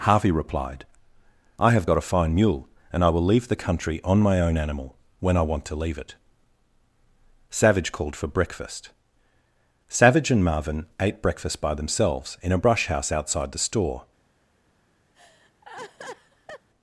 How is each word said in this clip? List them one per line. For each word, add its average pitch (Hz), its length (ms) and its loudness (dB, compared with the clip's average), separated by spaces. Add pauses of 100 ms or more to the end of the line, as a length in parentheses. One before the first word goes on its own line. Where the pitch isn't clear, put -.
Harvey 104 300 4
replied, 69 560 -4 (720)
"I 113 140 4
have 101 120 2
got 82 140 2
a - 140 -4
fine 82 220 2
mule 87 360 2 (240)
and 90 100 0
I 85 60 6
will 85 160 2
leave 117 240 2
the - 160 -4
country 80 400 -4
on 95 160 4
my 95 200 2
own 85 160 2
animal, 73 380 -6 (240)
when 92 180 0
I 87 60 2
want 78 240 -2
to 78 100 -10
leave 80 220 -6
it." - 180 -16 (1300)
Savage 98 420 2
called 73 240 -6
for - 120 -8
breakfast. - 640 -6 (1000)
Savage 127 400 6
and 107 160 4
Marvin 78 400 -2 (140)
ate 101 240 -2
breakfast - 380 -4
by 76 120 -2
themselves 76 680 -2
in 90 80 -2
a 92 80 2
brush 117 300 2
house 71 220 -4
outside 73 420 -4
the - 140 -6
store. 73 400 -4 (2750)